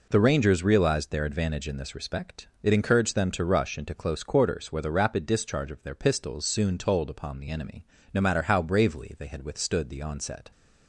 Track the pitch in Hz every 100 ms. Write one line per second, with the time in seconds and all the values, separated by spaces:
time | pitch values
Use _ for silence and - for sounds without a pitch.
0 | _ 104 113 151 104 90 92 107 85 78
1 | - 76 76 73 82 73 69 67 67 -
2 | - 87 180 - - _ 107 104 - 120
3 | 110 - 92 - 87 90 - - 73 -
4 | 87 78 - 143 107 - - 78 78 82
5 | 107 104 78 113 - 73 69 73 - 69
6 | 139 - 73 64 - - 101 90 - 92
7 | 73 - 73 67 71 78 73 - - _
8 | _ 98 95 82 80 98 82 98 110 -
9 | - - 73 71 69 - - 90 67 69
10 | 76 71 - - - _ _ _